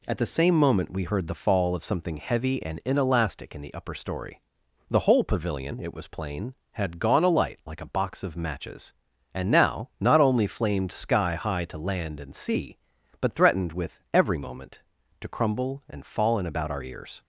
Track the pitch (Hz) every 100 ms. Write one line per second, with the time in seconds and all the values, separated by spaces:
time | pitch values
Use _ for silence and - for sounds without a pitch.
0 | - 113 117 - 175 165 147 104 87 95
1 | 85 104 82 87 - 95 90 90 - 90
2 | 85 78 - 120 131 135 78 80 - 139
3 | 131 127 107 - - 73 71 - - -
4 | - 76 53 - _ _ _ _ _ 107
5 | - 254 196 95 82 71 67 123 85 -
6 | - - 76 73 113 - _ - 98 85
7 | 110 139 180 156 87 - - 78 82 95
8 | 95 - 92 80 82 71 - - - _
9 | _ _ _ - 92 156 143 113 123 _
10 | 107 151 139 127 101 - 110 101 92 -
11 | - 113 90 82 110 90 85 80 85 95
12 | 80 73 69 - - 226 - - _ _
13 | _ _ 123 - 175 95 87 85 85 -
14 | _ 175 135 80 69 127 135 - _ _
15 | _ _ - - 110 107 131 139 - 143
16 | - - 110 113 87 78 76 71 65 62
17 | - -